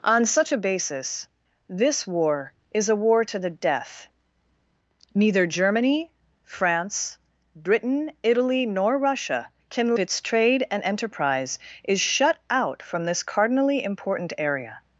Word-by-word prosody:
On 230 +2 +5
such 310 +7 +3
a 280 - +2
basis 180 -10 -3 0.4
this 260 +10 +1
war 155 -5 -1 0.2
is 215 0 +1
a 220 - +5
war 225 +2 +4
to 210 - -6
the 185 -2 -4
death. 160 - -3 1.1
Neither 200 -2 +4
Germany, 230 - +2 0.3
France, 175 +1 -1 0.4
Britain, 235 - 0
Italy, 250 +3 +3
nor 210 +4 +1
Russia 275 -1 -1 0.2
can 235 -1 +1
its 185 -1 0
trade 235 +3 +3
and 205 0 -3
enterprise 145 - -2 0.2
is 195 0 0
shut 305 - +3
out 255 0 0
from 170 -1 -5
this 175 0 -1
cardinally 265 +5 +2
important 195 -3 -4
area. 140 -6 -3
210 Hz, 130 wpm, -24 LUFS, 175-250 Hz, 1.1 s, On